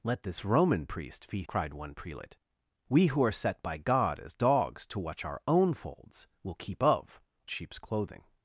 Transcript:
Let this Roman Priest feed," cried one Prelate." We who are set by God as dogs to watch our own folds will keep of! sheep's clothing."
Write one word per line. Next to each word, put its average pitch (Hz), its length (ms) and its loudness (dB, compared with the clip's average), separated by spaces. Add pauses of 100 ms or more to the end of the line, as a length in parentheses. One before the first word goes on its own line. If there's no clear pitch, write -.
Let 120 200 -4
this 92 200 -2
Roman 110 440 4
Priest - 380 -8
feed," 95 200 -6
cried 78 260 -2
one 73 220 -10
Prelate." - 420 -12 (520)
We 170 180 8
who 139 160 2
are 113 80 6
set - 320 -2
by 80 160 -4
God 107 400 0
as - 160 -14
dogs 120 540 2
to - 100 -8
watch 80 260 -8
our 73 220 -6
own 175 280 4
folds - 520 -12 (160)
will 92 120 -6
keep - 260 -8
of! 127 380 0 (280)
sheep's - 320 -10
clothing." - 460 -6 (180)